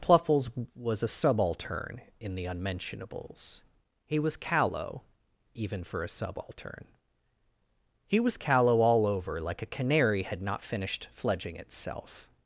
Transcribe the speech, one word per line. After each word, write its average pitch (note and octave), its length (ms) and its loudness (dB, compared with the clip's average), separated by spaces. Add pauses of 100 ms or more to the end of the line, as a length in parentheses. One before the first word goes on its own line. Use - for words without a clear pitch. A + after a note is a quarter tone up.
Pluffles D3 480 6 (260)
was A#2 280 0
a A#2 40 2
subaltern G#2+ 920 2 (180)
in G2 160 -8
the F2+ 100 -6
"Unmentionables." - 1160 -8 (420)
He D3+ 140 -2
was D3+ 160 0
callow, A2 680 -2 (500)
even G2+ 300 -6
for F2 200 -6
a F2 60 -4
subaltern. - 800 -8 (1200)
He G#3 120 4
was A#3 160 2
callow B2 460 4
all A2+ 240 6
over F2 340 -2
like E2 220 -4
a A2 60 -8
canary B2+ 560 2
had F#2 180 -6
not G2 200 -4
finished - 500 -6
fledging F#2 440 -4
itself. - 720 -4 (180)